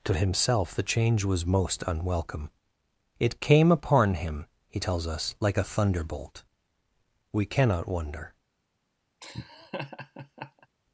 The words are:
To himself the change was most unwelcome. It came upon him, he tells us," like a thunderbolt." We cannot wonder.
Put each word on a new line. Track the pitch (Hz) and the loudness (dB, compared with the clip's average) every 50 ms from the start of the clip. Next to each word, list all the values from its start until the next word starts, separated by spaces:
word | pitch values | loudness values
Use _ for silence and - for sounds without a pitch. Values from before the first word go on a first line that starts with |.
| _ | _
To | - 101 | 0 0
himself | 82 101 95 90 - - - 123 107 90 - - | 2 2 0 2 0 2 2 2 2 0 -2 -4
the | - 101 | -6 -4
change | - - 113 113 113 117 104 98 | 0 0 2 4 4 2 2 2
was | 98 95 87 85 | 0 0 0 2
most | 87 92 95 90 82 - - - | 2 2 2 2 0 -4 -4 -4
unwelcome. | - 85 82 92 92 90 85 80 - - 78 76 - _ _ _ _ _ _ _ _ _ _ _ _ _ _ | -4 -4 -2 -2 -2 -2 -2 -4 -6 -8 -8 -10 -10 _ _ _ _ _ _ _ _ _ _ _ _ _ _
It | 120 120 - - | -2 -2 -2 -4
came | - - 147 151 160 170 | 4 6 6 6 8 6
upon | 175 147 - - 147 131 110 101 95 | 4 4 2 2 4 4 4 4 2
him, | 80 82 82 78 73 - _ _ _ _ | -2 -2 -6 -6 -8 -10 _ _ _ _
he | _ - | _ -8
tells | 101 - - 90 85 80 | -6 -2 -2 -2 -2 -4
us," | 82 78 73 - - - _ | -6 -6 -6 -8 -10 -6 _
like | 104 101 98 | -2 0 0
a | 104 92 | 0 -2
thunderbolt." | - - - 104 101 92 87 82 80 - - - - _ - _ _ _ _ _ _ _ _ _ _ _ _ _ _ _ _ _ _ - | -2 0 0 2 2 2 0 -2 -4 -6 -8 -10 -12 _ -20 _ _ _ _ _ _ _ _ _ _ _ _ _ _ _ _ _ _ -2
We | 107 101 | -2 -2
cannot | - - 135 135 117 95 87 - | 0 2 2 4 4 2 0 -2
wonder. | - 92 85 80 73 - - - - _ _ _ _ _ _ _ _ _ _ _ _ _ _ _ _ _ _ - - - - - - - - - - - 175 147 - - - 139 _ _ 143 139 _ _ - - - _ _ - _ _ _ _ _ | -4 -4 -4 -4 -6 -8 -10 -12 -14 _ _ _ _ _ _ _ _ _ _ _ _ _ _ _ _ _ _ -20 -14 -14 -14 -14 -14 -20 -20 -18 -12 -10 -10 -10 -10 -12 -18 -18 _ _ -20 -20 _ _ -18 -18 -18 _ _ -20 _ _ _ _ _